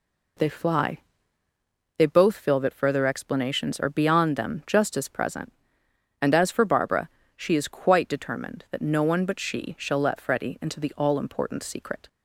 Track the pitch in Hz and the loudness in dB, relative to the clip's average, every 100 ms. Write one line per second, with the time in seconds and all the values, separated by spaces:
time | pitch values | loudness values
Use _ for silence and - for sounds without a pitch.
0 | _ _ _ _ 156 - 170 160 - 160 | _ _ _ _ -4 -2 -2 0 -2 -6
1 | _ _ _ _ _ _ _ _ _ - | _ _ _ _ _ _ _ _ _ 2
2 | 156 175 196 - - 135 131 - 139 139 | 4 6 6 2 0 0 0 0 0 2
3 | 135 135 - 135 127 143 - - - 151 | 0 -2 -4 -2 -2 -2 -4 -4 -4 0
4 | 151 165 165 131 98 78 - 202 208 - | 2 4 2 0 -4 -8 0 0 2 -4
5 | - - - - - _ _ _ _ _ | -6 -6 -6 -6 -14 _ _ _ _ _
6 | _ _ 143 156 180 - 208 139 - 87 | _ _ 2 4 4 2 2 2 2 -2
7 | - _ _ _ - 156 - - - 185 | -4 _ _ _ -2 -2 -2 -2 4 4
8 | - 147 - 123 - - - - 151 151 | 2 -8 -6 -8 -8 -14 -12 -6 -2 0
9 | 151 170 185 196 - 120 - - - 143 | 2 0 -2 -4 -6 -6 -8 -12 -4 0
10 | 143 - - 127 120 - 156 156 147 - | 0 -2 -2 -2 -2 -8 -10 -6 -8 0
11 | 147 147 - - - - - - - - | 0 0 -2 -6 -6 -6 -10 -12 -10 -10
12 | - _ | -10 _